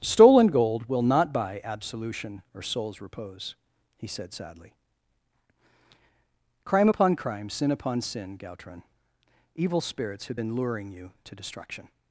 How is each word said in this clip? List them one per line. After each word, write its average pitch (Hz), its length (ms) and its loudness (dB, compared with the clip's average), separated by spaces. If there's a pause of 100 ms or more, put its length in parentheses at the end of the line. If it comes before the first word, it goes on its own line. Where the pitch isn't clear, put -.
"Stolen 240 460 10
gold 113 420 2
will 123 140 0
not 147 280 4
buy 101 320 -4
absolution 110 800 -10 (120)
or 95 80 -14
soul's 107 400 -6
repose," 95 540 -14 (420)
he 113 100 -12
said 92 260 -12
sadly. 82 400 -16 (1900)
"Crime 202 240 4
upon 190 300 4
crime 104 320 -8
sin 143 220 -2
upon 127 300 -2
sin! 98 360 -10
Gautran, 90 460 -16 (720)
evil 170 260 0
spirits 104 460 -8
have 117 100 -8
been 113 200 -4
luring 117 380 -4
you 90 200 -16 (120)
to - 100 -16
destruction." - 540 -14 (220)